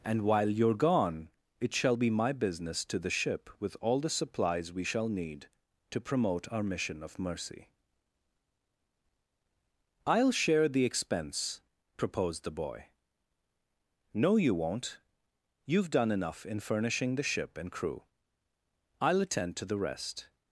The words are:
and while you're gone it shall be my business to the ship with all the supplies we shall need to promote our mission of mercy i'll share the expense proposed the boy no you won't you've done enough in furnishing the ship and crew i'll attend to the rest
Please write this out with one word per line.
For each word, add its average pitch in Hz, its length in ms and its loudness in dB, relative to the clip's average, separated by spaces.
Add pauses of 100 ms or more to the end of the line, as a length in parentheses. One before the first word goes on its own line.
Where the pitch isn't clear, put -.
and 110 200 0
while 107 260 4
you're 113 280 4
gone 101 520 2 (300)
it 120 160 -2
shall 127 200 2
be 120 140 2
my 113 240 2
business 87 500 -2
to - 140 -4
the 87 140 -2
ship - 360 -2 (120)
with 101 220 -4
all 123 180 2
the 156 100 -2
supplies 87 640 -2
we 90 100 -2
shall 113 240 0
need 82 400 -4 (440)
to 117 100 -2
promote 107 480 0
our 107 140 -2
mission 82 400 -4
of - 160 -12
mercy - 540 -8 (2250)
i'll 233 260 6
share 156 380 4
the 131 160 4
expense - 760 -4 (380)
proposed 92 460 -2
the 80 140 -8
boy 69 280 -6 (1300)
no 170 240 4
you 143 160 4
won't 82 480 -4 (640)
you've 175 240 0
done 117 220 2
enough 92 340 -4
in 104 160 -6
furnishing 117 560 -2
the 139 100 -2
ship - 320 -4
and 87 140 -8
crew 76 320 -6 (1000)
i'll 180 200 2
attend 90 340 -2
to - 100 -6
the 101 140 -2
rest - 500 -6 (220)